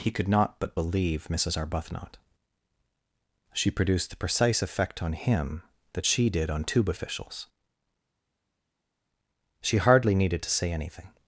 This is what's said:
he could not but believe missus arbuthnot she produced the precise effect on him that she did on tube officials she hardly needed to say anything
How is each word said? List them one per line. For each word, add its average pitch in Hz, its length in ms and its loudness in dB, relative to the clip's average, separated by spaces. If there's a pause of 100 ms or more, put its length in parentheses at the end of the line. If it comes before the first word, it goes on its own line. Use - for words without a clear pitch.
he - 80 0
could 98 180 -2
not 104 320 2
but - 160 -6
believe 85 560 -2
missus 82 280 -2
arbuthnot 80 580 -6 (1400)
she - 160 0
produced 92 420 0
the - 60 -14
precise - 460 0
effect - 400 -2
on 82 80 -2
him 80 520 -2 (280)
that - 160 -4
she 120 240 2
did 80 220 0
on 76 140 -2
tube 117 220 2
officials - 600 -8 (2250)
she - 160 2
hardly 120 340 6
needed 92 300 2
to - 80 -6
say 87 200 -2
anything 82 380 -8 (180)